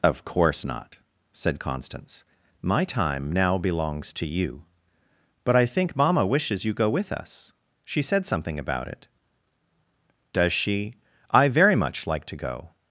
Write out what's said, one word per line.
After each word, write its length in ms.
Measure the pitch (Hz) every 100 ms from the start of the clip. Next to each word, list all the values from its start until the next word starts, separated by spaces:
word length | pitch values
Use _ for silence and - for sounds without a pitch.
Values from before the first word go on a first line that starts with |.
"Of 220 | 82 71
course 400 | - 92 82 76
not," 320 | 67 58 - - _ _ _
said 280 | - 92 71
Constance. 640 | - 65 - 62 - - _ _ _ _
"My 220 | 90 110
time 480 | 180 127 80 69 71
now 260 | 90 92 92
belongs 540 | 90 82 78 76 -
to 120 | -
you." 380 | 80 85 82 65 - _ _ _ _ _ _ _
"But 120 | -
I 100 | 120
think 300 | 120 - 185
mamma 300 | 135 147 175
wishes 400 | 98 143 - 95
you 80 | 110
go 160 | 104 107
with 220 | 143 202
us. 400 | - - - - _ _ _
She 160 | - 151
said 240 | - 202
something 340 | 180 87 82 76
about 280 | 71 65 62
it." 200 | - - _ _ _ _ _ _ _ _ _ _ _ _
"Does 180 | 90 87
she? 440 | - - 101 104 - _ _ _
I 180 | 123 143
very 280 | 127 202
much 320 | 151 69 - -
like 180 | 78
to 100 | -
go." 360 | 69 65 62 85 _ _